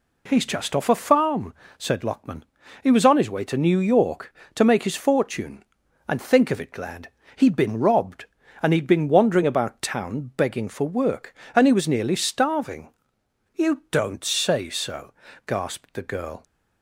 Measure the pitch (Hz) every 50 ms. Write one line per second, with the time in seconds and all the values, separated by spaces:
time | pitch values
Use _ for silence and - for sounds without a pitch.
0 | _ _ _ _ _ - 277 240 - - - - - - - 143 - - 233 -
1 | - - 285 294 311 311 294 202 - - - _ - - - _ - - 127 95
2 | 110 110 107 - _ - 90 82 _ _ _ _ _ - - - _ 269 247 226
3 | 175 262 285 294 170 104 98 98 101 - 131 131 151 170 185 190 190 202 247 240
4 | 151 87 76 - - - _ _ - _ _ - 220 226 233 208 - 196 - -
5 | - 277 277 269 226 - - - 98 73 71 - _ _ _ _ _ _ _ _
6 | _ - 147 123 - - - 262 233 - 127 - 82 _ - - 87 87 85 87
7 | 87 - _ _ _ - - - 269 254 160 - 135 107 110 113 135 202 233 185
8 | 101 95 90 - - _ _ _ _ _ _ - - 160 165 165 147 - 175 165
9 | 156 143 147 185 226 226 175 185 170 147 127 139 117 - _ _ - - - 123
10 | 92 87 101 147 143 123 _ - 143 127 - 123 110 104 - - 143 156 175 240
11 | 269 220 - - - - _ - - - - 240 254 277 247 196 151 160 143 113
12 | 110 131 185 - - - - - 254 294 320 311 254 - 87 78 80 - _ _
13 | _ _ _ _ _ _ _ _ _ _ _ - 311 320 294 - _ _ - -
14 | 107 104 - - - - - - - - 170 120 92 82 - - - - 82 71
15 | - - _ _ _ - - - _ - 123 101 90 90 - - _ _ _ -
16 | 95 - - 92 85 80 78 - _ _ _ _ _ _ _ _